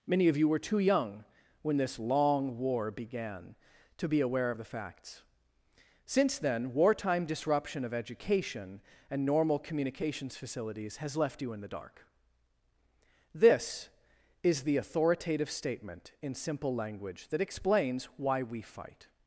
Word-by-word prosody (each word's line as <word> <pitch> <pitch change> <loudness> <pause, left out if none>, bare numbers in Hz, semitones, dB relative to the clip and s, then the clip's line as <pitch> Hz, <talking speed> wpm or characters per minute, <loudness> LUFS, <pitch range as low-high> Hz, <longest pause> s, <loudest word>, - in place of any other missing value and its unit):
Many 180 -1 +5
of 160 -3 +5
you 155 +1 +6
were 155 0 +2
too 210 +6 0
young 125 - +2 0.4
when 150 -2 +1
this 130 -3 -1
long 135 +1 +2
war 125 -4 -1
began 110 -5 -9 0.4
to - - -2
be 155 -1 +3
aware 125 -2 +1
of 120 - -3
the 115 - -10
facts. - - -11 0.8
Since 270 0 +3
then, 120 +2 -1
wartime 175 - +4
disruption 150 -3 -1
of 120 - -7
education 120 - -3 0.3
and 140 0 -1
normal 150 +1 +3
communications 145 -2 -4
facilities 110 -5 -8
has 150 0 -6
left 150 -3 0
you 125 -4 -4
in 105 - -10
the 100 - -10
dark. - - -12 1.3
This - - +5 0.5
is 165 -7 +3
the 145 -2 +2
authoritative 160 -2 +1
statement - - -7
in 140 -3 -5
simple 145 -1 -3
language 105 -5 -7
that 155 - 0
explains 190 -10 +1
why 135 -2 0
we 120 -2 -7
fight. - - -16
135 Hz, 145 wpm, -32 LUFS, 120-155 Hz, 1.3 s, you